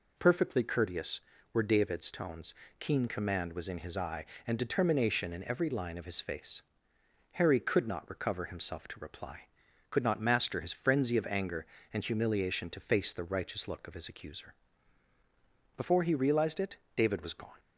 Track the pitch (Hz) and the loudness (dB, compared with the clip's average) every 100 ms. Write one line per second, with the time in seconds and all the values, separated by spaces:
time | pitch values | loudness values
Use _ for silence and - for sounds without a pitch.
0 | _ _ 170 175 - 131 113 - 101 87 | _ _ 4 6 2 2 2 0 0 0
1 | 80 - _ - _ 117 107 107 101 87 | -4 -6 _ -20 _ 0 4 4 4 0
2 | - - 90 82 - - - _ - 143 | -4 -6 -8 -8 -12 -14 -20 _ 0 2
3 | 120 - 101 98 85 82 95 87 90 85 | 2 0 0 0 -2 -4 -4 -6 -4 -4
4 | 87 80 - - - 113 120 - 180 147 | -2 -4 -10 -12 -4 -2 0 2 4 4
5 | 113 - 87 87 - 127 165 120 87 85 | 2 0 -4 -6 -6 -2 -2 -2 -4 -6
6 | 82 - - 76 - - _ _ _ _ | -4 -4 -4 -8 -8 -10 _ _ _ _
7 | _ _ _ - 175 131 - 180 113 87 | _ _ _ 2 4 4 4 0 0 -6
8 | - - - 90 85 87 - 80 - - | -8 -4 -2 -2 -4 -4 -4 -6 -10 -12
9 | 78 - 67 - - _ _ _ _ 143 | -12 -10 -12 -12 -18 _ _ _ _ 0
10 | 120 101 113 123 - 87 80 - - 139 | 2 2 2 2 2 -2 -6 -2 2 2
11 | 123 117 - 101 95 82 - - - 110 | 4 0 0 -2 -2 -4 -8 -20 -6 -4
12 | - 110 113 104 92 - - - - 107 | -2 0 2 2 0 -2 -6 -10 2 2
13 | - - 85 95 87 - - 82 - 82 | 2 -4 -2 -2 -2 -6 -6 -8 -8 -10
14 | - - 73 73 - _ _ _ _ _ | -10 -12 -14 -14 -16 _ _ _ _ _
15 | _ _ _ _ _ _ _ - - 180 | _ _ _ _ _ _ _ -10 2 2
16 | 170 147 135 151 160 - 190 - _ - | 4 2 4 4 2 -2 -6 -8 _ 2
17 | 113 98 85 - - - _ | 2 2 -4 -10 -14 -20 _